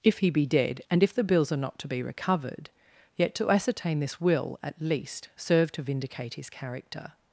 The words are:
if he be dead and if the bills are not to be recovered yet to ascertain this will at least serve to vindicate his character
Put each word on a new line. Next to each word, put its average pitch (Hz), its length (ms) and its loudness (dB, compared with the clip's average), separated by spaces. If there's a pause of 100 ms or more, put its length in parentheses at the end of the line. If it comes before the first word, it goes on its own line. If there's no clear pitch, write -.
if 220 160 4
he 175 100 4
be 147 180 2
dead 131 420 2
and 180 140 6
if 196 100 2
the 240 100 0
bills 180 280 2
are 151 60 -2
not 139 220 -6
to - 80 -12
be 131 140 -4
recovered 143 720 -4 (440)
yet - 200 0
to - 160 2
ascertain 185 480 2
this 143 220 -4
will 170 420 2
at - 180 -10
least 156 540 -4
serve 165 380 2
to 151 100 -8
vindicate 131 520 -6
his 135 140 -12
character - 640 -12 (200)